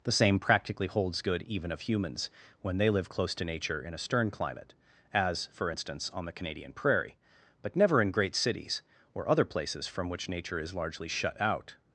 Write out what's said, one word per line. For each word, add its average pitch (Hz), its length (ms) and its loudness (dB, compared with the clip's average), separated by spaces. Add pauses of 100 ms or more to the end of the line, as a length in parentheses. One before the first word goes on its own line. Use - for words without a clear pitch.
The 120 80 0
same 98 280 6
practically 101 480 2
holds 92 340 0
good 90 240 0
even 87 300 -4
of 80 100 -6
humans, 92 480 -2 (320)
when 92 160 -2
they 107 120 6
live 98 180 2
close - 260 -2
to 92 100 -4
Nature 80 380 -4
in 82 120 -10
a 78 100 -10
stern 117 260 2
climate, 65 420 -8 (400)
as, 92 400 0
for 87 200 -2
instance, 78 400 -8
on 90 160 -6
the 85 60 -8
Canadian 76 420 -10
prairie; 95 420 0 (460)
but - 120 -6
never 170 280 6
in 101 80 4
great 95 240 2
cities, - 480 -2 (320)
or 101 120 -4
other 147 200 4
places - 400 -4
from 90 240 -4
which 87 180 -4
Nature 85 320 -4
is 82 140 -6
largely 82 340 -6
shut - 320 -4
out. 101 360 -2 (180)